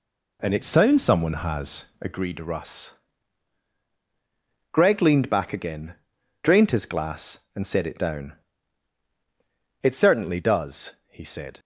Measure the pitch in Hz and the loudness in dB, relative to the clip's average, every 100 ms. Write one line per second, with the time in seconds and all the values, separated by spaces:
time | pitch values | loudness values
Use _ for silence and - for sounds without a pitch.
0 | _ _ _ _ 104 101 - 156 226 294 | _ _ _ _ -2 0 4 4 6 4
1 | - 92 82 78 85 76 69 - - _ | 4 2 0 -4 -4 -4 -4 -4 -6 _
2 | 80 - 92 85 82 80 - - - _ | -12 -6 -8 -8 -8 -8 -8 -8 -10 _
3 | _ _ _ _ _ _ _ _ _ _ | _ _ _ _ _ _ _ _ _ _
4 | _ _ _ _ _ _ _ - 180 214 | _ _ _ _ _ _ _ 2 2 4
5 | 165 143 123 101 95 98 85 78 80 - | 4 4 2 -2 -2 -8 -8 -8 -12 -16
6 | _ _ _ _ - 190 220 110 - 85 | _ _ _ _ 4 4 4 2 -2 -4
7 | 78 76 - - _ - 98 98 80 - | -6 -6 -8 -8 _ -8 -2 -2 -2 -4
8 | 85 76 69 - _ _ _ _ _ _ | -6 -6 -12 -18 _ _ _ _ _ _
9 | _ _ _ _ _ _ _ _ 135 - | _ _ _ _ _ _ _ _ -2 4
10 | 202 131 87 87 110 95 73 67 - _ | 4 4 -2 -2 0 0 -2 -6 -6 _
11 | _ - 80 - 69 - | _ -10 -6 -6 -10 -16